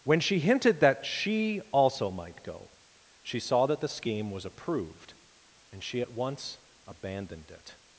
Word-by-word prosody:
When 155 +4 +5
she 180 +4 +2
hinted 235 - +4
that 140 -2 +5
she 215 +6 -1
also 135 -5 +4
might 85 -2 -12
go, - - -14 0.5
she 120 - -5
saw 125 +2 +3
that 150 0 -1
the 150 - -1
scheme 105 -6 -5
was 95 -1 -9
approved, 85 -3 -7 0.6
and 95 -1 -15
she 125 +6 -4
at 125 0 -5
once 130 +3 -6 0.3
abandoned 95 -5 -11
it. - - -19
125 Hz, 160 wpm, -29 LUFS, 95-150 Hz, 0.6 s, When